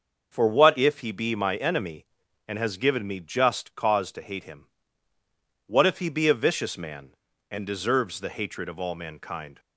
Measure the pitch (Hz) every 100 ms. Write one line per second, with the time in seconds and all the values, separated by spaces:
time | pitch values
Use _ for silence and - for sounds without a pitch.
0 | _ _ _ - 113 110 156 151 139 -
1 | 117 98 113 110 98 95 139 175 90 78
2 | _ _ _ _ - 107 113 92 135 131
3 | 101 95 82 123 127 - - - 110 104
4 | 92 - 80 98 87 76 _ _ _ _
5 | _ _ _ _ _ _ _ 117 175 -
6 | 175 147 156 123 143 - 113 - 82 71
7 | 67 _ _ _ _ 101 98 98 101 131
8 | 104 - 92 - 104 - 87 85 90 85
9 | 82 78 - 82 76 - _